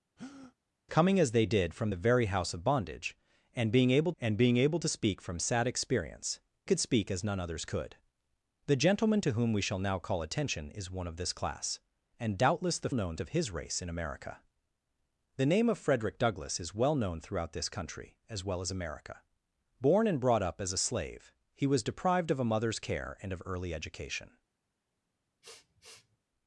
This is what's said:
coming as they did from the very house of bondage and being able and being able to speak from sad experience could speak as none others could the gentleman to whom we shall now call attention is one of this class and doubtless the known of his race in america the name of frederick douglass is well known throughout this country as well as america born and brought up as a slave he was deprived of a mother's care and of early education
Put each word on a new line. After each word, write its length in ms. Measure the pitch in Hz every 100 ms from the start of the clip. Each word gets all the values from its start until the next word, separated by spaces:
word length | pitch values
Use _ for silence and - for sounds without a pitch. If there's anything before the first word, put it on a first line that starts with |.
| _ _ 262 277 262 _ _ _ _
coming 300 | 156 180 196
as 100 | 143
they 160 | 117 107
did 260 | 104 85
from 200 | - 107
the 80 | 90
very 300 | 107 123 110
house 260 | 95 87
of 100 | 87
bondage 540 | 101 139 95 62 - - _ _ _
and 200 | - 113
being 180 | 123 127
able 220 | 131 165 170
and 200 | 117 104
being 180 | 123 123
able 220 | 139 165
to 80 | 156
speak 340 | - 110 90
from 160 | - 87
sad 300 | - 120 120
experience 720 | - - 120 73 57 - - _ _
could 160 | - 185
speak 320 | - 120 92
as 120 | 92
none 160 | 104 98
others 260 | 87 80 -
could 320 | 92 65 - _ _ _ _ _ _ -
the 100 | 139
gentleman 460 | 151 202 220 208
to 120 | 170
whom 200 | 110 117
we 80 | 107
shall 160 | - 95
now 220 | 98 95
call 240 | - 95
attention 480 | 80 - 139 - 73
is 180 | 104 92
one 160 | 92 87
of 120 | 82
this 140 | 87
class 480 | - 85 - - - _ _ _ _
and 160 | 113 98
doubtless 440 | 127 180 180 -
the 100 | -
known 260 | 127 90 80
of 100 | 90
his 200 | 160 139
race 320 | 82 69 -
in 60 | 87
america 520 | 85 80 65 - - _ _ _ _ _ _ _ _ _ -
the 100 | 135
name 220 | 196 233
of 100 | 196
frederick 380 | - 131 107 -
douglass 440 | 120 82 69 -
is 160 | 85 98
well 180 | 131
known 260 | 151 98 82
throughout 320 | - 95 82
this 160 | 82 -
country 500 | - 85 - - _ _
as 160 | 110
well 160 | 95 90
as 100 | 90
america 520 | 95 82 69 - - _ _ _ _ _ _
born 260 | 135 196 226
and 140 | 151
brought 240 | 127 113
up 160 | 90 -
as 120 | 95
a 80 | 92
slave 540 | - 117 69 58 - _ _
he 140 | _ 139
was 160 | 139
deprived 480 | 120 - 185 180 165
of 80 | 139
a 60 |
mother's 340 | 120 110 113 -
care 400 | - 80 65 69
and 120 | 98
of 100 | 90
early 300 | - 90 90
education 640 | 78 82 - 76 - 50 _ _ _ _ _ _ _ _ _ _ _ - - _ _ - - _ _ _ _